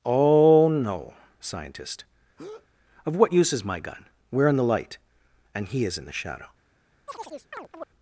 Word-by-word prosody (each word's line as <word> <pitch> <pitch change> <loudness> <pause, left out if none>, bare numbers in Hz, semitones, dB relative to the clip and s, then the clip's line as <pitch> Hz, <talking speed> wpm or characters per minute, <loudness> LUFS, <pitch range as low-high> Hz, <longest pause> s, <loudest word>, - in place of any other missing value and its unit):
"Oh, 150 +5 +5
no," 120 - -4 0.3
scientist. - - -12 1.0
"Of 155 - -4
what 225 -1 +3
use 175 -1 +3
is 125 -8 -5
my 95 -3 -7
gun? 80 - -15 0.2
We're 140 +4 +1
in 140 - +1
the 130 - 0
light, 115 -3 -3 0.6
and 105 -1 -8
he 130 -3 -3
is 90 -4 -5
in - - -15
the - - -18
shadow." - - -10
135 Hz, 140 wpm, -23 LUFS, 110-155 Hz, 1.0 s, Oh